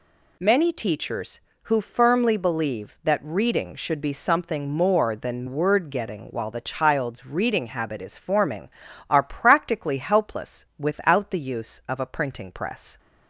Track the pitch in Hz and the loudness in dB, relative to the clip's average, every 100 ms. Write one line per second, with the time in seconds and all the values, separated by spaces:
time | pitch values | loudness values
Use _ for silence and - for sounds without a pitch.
0 | _ _ _ _ 190 254 339 330 214 151 | _ _ _ _ 2 4 2 0 -2 -2
1 | - 110 90 - _ _ - 220 - - | -2 -6 -6 -12 _ _ 0 0 0 2
2 | 240 247 233 214 180 160 151 117 104 - | 4 4 2 2 0 0 0 -2 -8 -4
3 | 160 147 151 175 240 180 90 123 - 151 | 0 0 0 0 0 0 -4 -8 -4 -2
4 | 147 139 - 175 - 147 143 151 185 180 | -2 -2 0 0 0 -4 -2 0 2 4
5 | 117 110 123 123 123 139 185 202 160 131 | 2 0 -4 -4 -6 0 2 2 0 -6
6 | 113 104 113 113 110 117 - - 156 143 | -6 -10 -8 -6 -4 -6 -8 2 2 4
7 | 120 117 131 147 233 208 113 143 107 107 | 0 -6 -6 0 0 0 -2 -6 -6 -6
8 | 95 - - 202 180 104 67 - - - | -10 -10 -2 0 2 -2 -10 -20 -20 -20
9 | - 143 - - 233 294 - 220 160 135 | 2 2 2 2 6 6 4 -4 -2 -4
10 | - 214 208 - - - - - 147 - | 2 2 2 -8 -6 -8 -10 -6 -4 0
11 | - 185 196 180 131 120 113 - - 127 | 4 4 2 -6 -4 -4 -6 -10 -6 -4
12 | 131 - 143 - 95 - 95 - - - | -4 -2 -4 -4 -12 -6 -8 -6 -10 -12
13 | _ _ | _ _